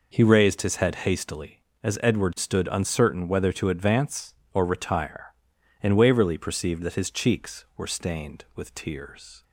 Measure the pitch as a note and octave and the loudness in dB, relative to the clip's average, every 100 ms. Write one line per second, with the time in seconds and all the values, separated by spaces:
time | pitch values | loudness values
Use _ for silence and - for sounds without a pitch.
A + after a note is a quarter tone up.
0 | _ - A2 A2 G2+ - F#2+ - F2+ E2 | _ 4 8 8 6 2 -6 -2 -2 -2
1 | G2+ F2+ - D#2 D2 _ _ _ A2+ G#2 | -2 -2 -4 -12 -12 _ _ _ -6 0
2 | A#2 G#2+ F#2+ - - G2 F2+ G2 F#2+ - | 0 2 -2 -4 -2 -2 0 -4 -2 2
3 | A#2+ F2+ F2 F#2+ F#2 - G2 F2 G2+ A#2 | 2 2 -2 0 0 0 -2 0 2 2
4 | C#3+ - - _ _ G2 F2 F2+ - F2 | 0 -8 -14 _ _ -2 0 -2 -2 -4
5 | D2 - - _ _ _ _ _ G2+ G2+ | -4 -12 -20 _ _ _ _ _ 0 6
6 | B2 A#2+ F#2+ D#2 - - F2+ E2 E2+ - | 6 6 2 0 -6 -4 -4 -4 -4 -4
7 | F#2 - B2 F#2+ - - _ - E2 - | -6 -2 0 0 -6 -18 _ -12 -10 -6
8 | F#2 E2 D2 - - - D2+ - - C#2+ | -6 -6 -10 -16 -18 -14 -14 -10 -10 -10
9 | C#2+ - - - _ | -14 -20 -20 -20 _